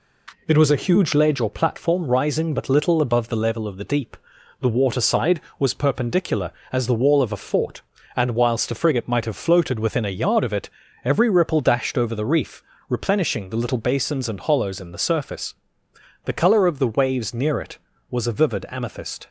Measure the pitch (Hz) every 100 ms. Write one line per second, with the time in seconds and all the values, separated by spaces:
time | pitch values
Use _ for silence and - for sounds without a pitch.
0 | _ _ - - - 151 143 143 - 180
1 | 185 147 151 143 110 - 165 - - 180
2 | 151 127 147 131 165 123 - 139 - 165
3 | 135 120 113 113 110 110 107 95 98 147
4 | 131 - _ - - _ 131 113 135 120
5 | - 110 127 175 - _ 135 - 143 127
6 | 120 180 - 113 90 - - 131 117 113
7 | 135 147 117 104 - 190 120 - _ _
8 | - - 127 113 120 117 - 117 170 127
9 | - 120 117 101 - 175 - 117 110 123
10 | 104 95 147 226 123 104 - _ _ _
11 | 120 147 240 180 165 156 131 120 - -
12 | 117 107 107 160 107 - _ _ _ 123
13 | - 208 170 113 95 110 120 120 123 139
14 | - 139 117 101 - 143 101 95 87 85
15 | - 160 - 85 - - _ _ _ _
16 | - _ - - 180 214 180 139 127 110
17 | 135 131 113 117 147 117 78 - _ _
18 | _ 123 113 104 143 107 - 127 117 -
19 | 80 - -